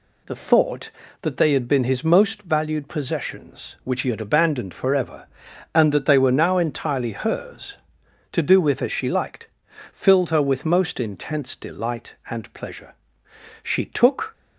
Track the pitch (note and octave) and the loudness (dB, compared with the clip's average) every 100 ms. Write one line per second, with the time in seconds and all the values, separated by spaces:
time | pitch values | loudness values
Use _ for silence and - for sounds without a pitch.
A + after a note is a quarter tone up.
0 | _ _ - B2+ - A3+ - C3+ - - | _ _ -12 -12 2 4 4 -6 -12 -18
1 | - _ E3 C3 D#3 C#3 A#2+ C#3+ B2+ B2+ | -20 _ -6 2 2 2 2 2 2 0
2 | D#3+ F3 G#3 - E3 D#3 D#3 D3+ D3 D#3+ | 4 4 4 -4 -2 -2 0 -6 -4 -6
3 | C3 D3+ - - - - - - - B2+ | -4 -4 -6 -12 -16 -20 -20 -12 -4 -2
4 | C3 G#2+ G#2+ D3+ E3 C#3 G2 - C3 C#3 | -2 -4 0 2 2 0 -4 -4 0 0
5 | G2 C#2+ - _ - - - E3 D#3 D3 | -2 -10 -20 _ -20 -20 -2 2 4 2
6 | - C#3 C3 C3 F3 F#3 E3 D3 D#3 C3+ | 4 4 4 4 2 0 -2 -4 -4 -4
7 | A#2+ G2 A3 A#2+ D2 D2+ - - _ _ | -4 -4 -4 -4 -6 -16 -18 -18 _ _
8 | _ _ _ - C#3+ F#3+ D3+ B2+ A#2 - | _ _ _ -4 4 4 4 0 -2 -4
9 | B2+ F3+ - - - _ _ - - _ | -2 -2 -4 -12 -20 _ _ -20 -20 _
10 | - F#3+ F3 D#3+ C#3 C3 D#3+ F3+ F3+ - | 4 4 4 0 2 0 2 0 0 -4
11 | A2+ G2 - D3+ C3 - - - A2+ A#2+ | -6 -6 -6 -6 -6 -10 -10 -6 -6 -6
12 | - - - A#2 G#2 - - - - _ | -10 -20 -8 -8 -8 -12 -12 -12 -18 _
13 | _ _ _ - - - - - - - | _ _ _ -20 -20 -16 -6 -4 -4 2
14 | B3+ B3+ - _ _ | 2 2 -12 _ _